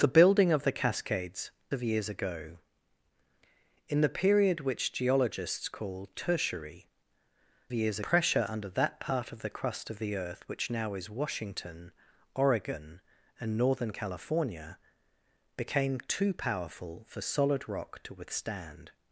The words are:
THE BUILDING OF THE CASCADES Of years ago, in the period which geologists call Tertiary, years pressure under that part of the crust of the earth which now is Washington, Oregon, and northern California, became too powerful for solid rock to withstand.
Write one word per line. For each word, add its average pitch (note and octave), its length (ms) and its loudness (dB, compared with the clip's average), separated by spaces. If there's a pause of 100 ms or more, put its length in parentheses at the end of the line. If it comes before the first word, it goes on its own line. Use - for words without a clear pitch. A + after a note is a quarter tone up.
THE C#3 160 6
BUILDING F#3 340 10
OF D3 120 4
THE C#3 80 4
CASCADES - 800 -2 (200)
Of B2 100 -2
years A2 280 0
ago, E2+ 480 -6 (1300)
in D3 140 2
the D3 80 4
period G3 500 4
which C3+ 320 -2
geologists B2 760 0
call F#2+ 440 -8
Tertiary, E2+ 760 -4 (840)
years A2 300 0
pressure C3+ 460 2
under G#2 220 -4
that - 280 0
part B2+ 320 -2
of A2+ 120 -10
the G#2+ 80 -4
crust - 400 -6
of G#2+ 80 -6
the G#2 180 -2
earth F2 300 -6
which - 240 -6
now A2+ 240 -2
is F#2+ 160 -8
Washington, G2 840 -8 (420)
Oregon, G2 680 0 (360)
and A2 200 -2
northern B2 320 2
California, F#2+ 880 -4 (800)
became C3+ 500 0
too G3 240 0
powerful F2+ 720 -4
for - 140 -10
solid C#3 480 0
rock - 360 -6
to G2+ 100 -10
withstand. F2 800 -8 (180)